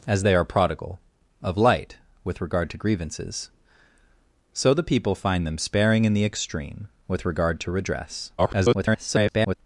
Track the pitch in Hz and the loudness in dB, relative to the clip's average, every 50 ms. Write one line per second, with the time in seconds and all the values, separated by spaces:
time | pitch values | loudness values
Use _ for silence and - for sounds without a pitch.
0 | - - 104 95 98 104 92 87 85 - - 104 92 80 78 - - 78 90 - | 0 0 0 2 4 4 4 4 2 2 2 2 2 2 0 -6 -8 -12 -12 -14
1 | _ _ _ _ _ _ _ _ - 98 85 101 110 123 104 78 - _ - _ | _ _ _ _ _ _ _ _ -6 -4 0 4 4 4 4 2 -2 _ -20 _
2 | _ _ _ _ _ 92 85 - 95 80 - 87 85 80 - - - 104 110 85 | _ _ _ _ _ -8 -6 -6 -6 -2 -2 -2 -2 -2 -6 -4 0 0 0 0
3 | 82 78 - - - - - - - - _ _ _ _ _ _ _ _ _ _ | -2 -8 -8 -10 -10 -10 -10 -12 -12 -14 _ _ _ _ _ _ _ _ _ _
4 | _ _ _ _ _ _ _ _ _ _ _ - - 131 139 165 165 - 147 120 | _ _ _ _ _ _ _ _ _ _ _ 0 2 4 4 2 2 0 0 0
5 | - 104 95 - - 98 92 90 85 78 80 80 - - - 101 104 110 110 110 | 2 0 -2 0 0 0 0 0 0 -2 -4 -4 -6 -2 0 2 4 4 4 4
6 | 113 110 104 104 104 104 - - - - - 82 71 69 - - 101 - _ _ | 4 4 2 2 0 0 -2 -6 -8 -6 -6 -8 -8 -8 -12 -14 -16 -18 _ _
7 | _ - 92 - - 92 80 82 85 82 82 78 - 90 87 95 92 - 78 62 | _ -6 -4 -2 -2 -2 0 0 0 0 0 -2 -6 -4 -4 -4 -2 -2 -4 -6
8 | - - - - - - _ - - - - 101 95 - - 98 - - 110 - | -6 -10 -12 -14 -14 -14 _ 0 0 0 2 2 4 4 2 2 2 0 0 -2
9 | - - - 110 104 104 - 110 110 101 95 _ _ | -2 -2 0 2 2 2 2 0 0 0 -2 _ _